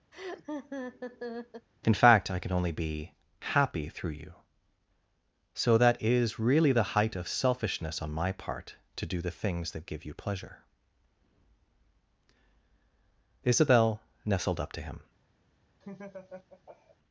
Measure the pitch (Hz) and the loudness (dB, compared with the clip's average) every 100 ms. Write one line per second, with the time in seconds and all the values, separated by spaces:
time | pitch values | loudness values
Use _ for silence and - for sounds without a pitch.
0 | _ - 381 349 - 302 - 277 254 247 | _ -14 -12 -12 -10 -10 -8 -10 -10 -10
1 | 247 247 240 233 233 233 _ _ - 107 | -14 -10 -10 -10 -12 -18 _ _ 0 6
2 | 123 110 - 92 90 92 87 80 80 78 | 8 8 4 -6 -2 0 0 -2 -4 -4
3 | 76 _ _ _ - 143 139 85 76 - | -8 _ _ _ -2 0 0 -2 -6 -6
4 | 87 73 - - _ _ _ _ _ _ | -8 -8 -12 -18 _ _ _ _ _ _
5 | _ _ _ _ _ - - 113 120 120 | _ _ _ _ _ -4 2 6 6 4
6 | 110 123 117 - 113 147 156 120 98 107 | 2 2 0 0 2 4 4 2 2 0
7 | 110 92 82 - 127 123 - - 80 - | 0 -2 -6 0 0 0 -2 -4 -6 -6
8 | 76 78 90 - - 65 - - _ - | -6 -2 -2 -2 -8 -8 -12 -20 _ -10
9 | 85 87 85 - 104 87 82 82 - 78 | -4 -2 -4 -4 -4 -4 -4 -8 -8 -8
10 | 76 - - 95 - - _ _ _ _ | -8 -8 -6 -6 -8 -18 _ _ _ _
11 | _ _ _ _ _ _ _ _ _ _ | _ _ _ _ _ _ _ _ _ _
12 | _ _ _ _ _ _ _ _ _ _ | _ _ _ _ _ _ _ _ _ _
13 | _ _ _ _ 123 123 143 120 113 107 | _ _ _ _ 0 2 6 6 6 0
14 | _ _ 107 95 - 85 73 - 80 - | _ _ 0 0 2 -2 -4 -8 -10 -12
15 | - _ _ _ _ _ _ _ 202 190 | -16 _ _ _ _ _ _ _ -18 -16
16 | 196 190 185 185 _ 185 - 170 _ _ | -16 -18 -18 -20 _ -20 -20 -20 _ _
17 | _ | _